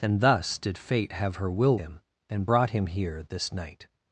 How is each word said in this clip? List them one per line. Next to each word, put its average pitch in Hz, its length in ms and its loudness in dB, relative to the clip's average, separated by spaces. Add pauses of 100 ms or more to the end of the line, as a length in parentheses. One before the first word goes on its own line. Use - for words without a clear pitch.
And 104 180 2
thus 117 380 2
did 95 220 -6
Fate 110 320 -2
have 98 240 -4
her 95 160 -2
will 117 260 4
him 82 260 -6 (280)
and 101 180 -2
brought 117 280 4
him 101 160 0
here 85 360 -4
this - 280 -8
night. 85 360 -10 (240)